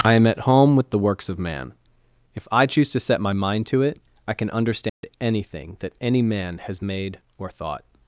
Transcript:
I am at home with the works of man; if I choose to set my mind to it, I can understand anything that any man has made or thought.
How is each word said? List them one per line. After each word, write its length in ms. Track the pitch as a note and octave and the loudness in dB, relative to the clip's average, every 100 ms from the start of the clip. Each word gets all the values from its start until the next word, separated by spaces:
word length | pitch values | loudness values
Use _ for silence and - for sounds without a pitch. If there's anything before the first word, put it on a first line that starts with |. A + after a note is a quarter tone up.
I 100 | A2+ | 6
am 120 | A2+ | 6
at 160 | A2+ - | 4 4
home 380 | - C3 C#3+ C3+ | 4 6 6 4
with 140 | B2+ | 2
the 80 | G#2 | 2
works 300 | G2+ G2 - | 2 0 -6
of 120 | F2 | -6
man; 320 | F2 D2 B1+ _ _ _ _ _ _ | -6 -6 -10 _ _ _ _ _ _
if 140 | - - | -18 -2
I 140 | A2+ C3+ | 2 2
choose 260 | D3+ C#3+ | 2 0
to 80 | B2+ | 0
set 180 | - B2 | 0 0
my 140 | G2+ | 0
mind 340 | G2 G2 G#2+ A2+ | 0 0 -2 0
to 160 | C3 | 0
it, 160 | C#3 - _ _ - | 0 -4 _ _ -10
I 40 | |
can 160 | G#2+ G#2+ | -4 -4
understand 560 | A2+ A#2 A2 A2 _ - _ | -2 -2 -2 -6 _ -20 _
anything 560 | A#2+ A2 G2 D#2+ D#2 F#2+ | -2 -2 -6 -12 -14 -12
that 140 | G2 _ | -12 _
any 220 | B2 B2+ | -2 0
man 360 | A2+ G2+ F2+ F2 | 0 -2 -4 -10
has 220 | - F#2+ | -10 -8
made 380 | G2+ F#2+ G2 G2 _ _ | -6 -6 -8 -10 _ _
or 120 | F#2 | -14
thought. 340 | - D#2+ C#2 _ _ | -10 -10 -10 _ _